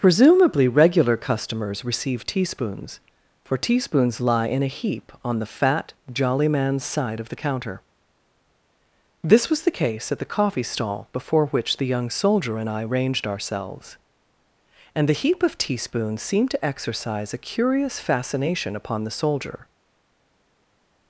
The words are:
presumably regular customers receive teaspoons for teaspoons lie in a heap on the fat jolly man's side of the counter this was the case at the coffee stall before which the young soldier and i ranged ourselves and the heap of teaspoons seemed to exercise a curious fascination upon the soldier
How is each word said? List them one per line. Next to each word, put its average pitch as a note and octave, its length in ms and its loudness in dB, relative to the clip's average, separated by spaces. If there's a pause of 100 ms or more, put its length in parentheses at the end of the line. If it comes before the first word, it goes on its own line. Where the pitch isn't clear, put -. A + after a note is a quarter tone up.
presumably G#3+ 640 8
regular C#3+ 480 6
customers A2 720 -4
receive B2 400 -4
teaspoons A2+ 760 -4 (420)
for - 120 -2
teaspoons C3 640 0
lie A#2 280 2
in C3+ 160 0
a C3+ 120 -4
heap C3+ 360 -6 (120)
on A#2+ 140 -2
the A2 80 -2
fat - 480 0 (180)
jolly C3 360 0
man's C#3 360 0
side A2+ 360 -2
of A2+ 100 -10
the - 60 -8
counter B2+ 480 -6 (1400)
this G3 280 6
was D#4 100 0
the - 160 -2
case A#2 340 -2
at C#3 60 -2
the - 140 -8
coffee G3+ 320 0
stall G#2 500 -4
before D3+ 320 0
which - 320 -2
the C#3 80 -2
young B2 240 -2
soldier D3+ 480 0
and A2 100 -4
i A2 140 -4
ranged B2+ 460 -2
ourselves G2 720 -8 (960)
and D3+ 120 2
the D3 140 2
heap - 220 2
of - 160 0
teaspoons A2 640 -4
seemed A#3 300 0
to - 140 -2
exercise A2+ 680 -4
a B2 100 -12
curious C4 560 -2
fascination C3+ 760 -2
upon G#2+ 300 -4
the G#2+ 80 -4
soldier - 560 -4 (1400)